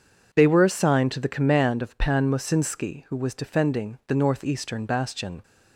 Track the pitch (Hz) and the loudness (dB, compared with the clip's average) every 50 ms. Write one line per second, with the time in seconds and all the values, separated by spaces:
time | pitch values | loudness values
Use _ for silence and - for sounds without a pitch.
0 | _ _ _ _ _ _ _ - 151 151 160 175 185 190 - - - 156 139 135 | _ _ _ _ _ _ _ 4 4 6 6 4 4 4 2 0 2 2 4 4
1 | 131 131 - 135 123 135 - - 139 139 147 147 135 123 120 117 120 - _ _ | 2 0 -2 -4 -6 -6 -2 0 2 2 4 4 2 2 0 -2 -6 -8 _ _
2 | - 147 139 139 135 135 135 131 - - 160 160 147 - - - 123 98 - - | 0 2 2 2 2 0 -2 -2 -2 0 0 0 0 -2 -6 -8 -8 -10 -10 -12
3 | - _ 139 127 131 131 - - 135 - - 156 151 147 135 120 107 107 113 - | -10 _ -6 -4 -4 -6 -6 -6 -12 -4 -2 0 0 0 0 -2 -6 -6 -12 -16
4 | _ - 135 139 143 139 131 - - 139 143 - - - 123 113 107 104 127 123 | _ -2 0 2 2 2 0 0 -4 -6 -6 -4 -6 -8 -8 -8 -4 -4 -2 -2
5 | 110 - - - - 95 87 80 - _ _ _ _ _ _ | -4 -6 -8 -10 -10 -10 -10 -12 -16 _ _ _ _ _ _